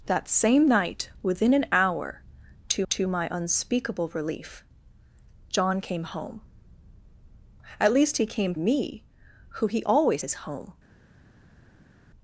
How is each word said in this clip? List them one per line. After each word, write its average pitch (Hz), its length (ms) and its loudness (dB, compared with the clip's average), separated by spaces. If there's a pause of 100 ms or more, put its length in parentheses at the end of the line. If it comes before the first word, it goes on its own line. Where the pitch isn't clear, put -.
That 185 200 0
same 269 400 4
night, 190 440 0 (100)
within 202 320 2
an 277 180 2
hour, 185 520 0 (460)
to 190 200 -2
to 185 180 -2
my 175 240 -2
unspeakable 175 760 -2
relief, - 540 -8 (880)
John 185 320 0
came 170 220 -6
home 214 380 -10 (1400)
at 208 140 4
least 294 240 4
he 220 80 2
came 190 320 -2
me, 214 460 -2 (500)
who 220 140 -2
he - 160 -2
always 247 380 2
his - 160 -6
home. - 400 -12 (1500)